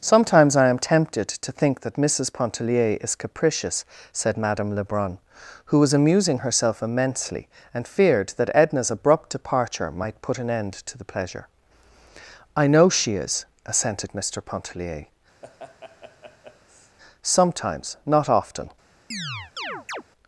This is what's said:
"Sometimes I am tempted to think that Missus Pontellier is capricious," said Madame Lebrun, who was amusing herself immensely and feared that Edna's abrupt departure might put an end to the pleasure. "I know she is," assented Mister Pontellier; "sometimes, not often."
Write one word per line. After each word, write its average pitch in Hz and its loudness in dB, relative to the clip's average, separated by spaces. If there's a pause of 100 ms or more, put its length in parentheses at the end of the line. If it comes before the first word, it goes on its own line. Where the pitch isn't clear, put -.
"Sometimes 170 4
I 131 6
am 127 2
tempted 156 0
to - -10
think 139 -2
that - -6
Missus 143 0
Pontellier 117 0
is - -6
capricious," - -4 (280)
said 110 -2
Madame 104 -2
Lebrun, 101 -4 (460)
who 147 4
was 143 6
amusing 156 4
herself 117 -2
immensely 123 -4 (240)
and 120 -6
feared 139 2
that 120 0
Edna's 151 4
abrupt 147 2
departure 120 -4
might 107 -8
put 131 -4
an 120 -6
end 107 -4
to - -16
the 107 -16
pleasure. - -10 (1040)
"I 151 2
know 156 8
she 113 0
is," - -4 (200)
assented - -4
Mister - -8
Pontellier; 87 -10 (2250)
"sometimes, - 0
not 147 2
often." - 0 (1600)